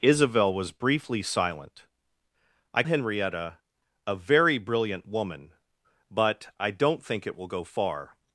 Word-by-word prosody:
Isabel 135 -9 +6
was 95 -3 -4
briefly 125 - 0
silent. - - -3 0.9
"I - - +5
Henrietta 105 - -2 0.5
a 100 - -1
very 145 - +5
brilliant 105 -4 -2
woman, 90 -9 -6 0.6
but 110 -1 +1
I 105 - +1
don't 145 +10 +1
think 105 -5 -5
it - - -6
will 90 0 -11
go 90 - -6
far. - - -4
105 Hz, 130 wpm, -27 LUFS, 95-130 Hz, 0.9 s, Isabel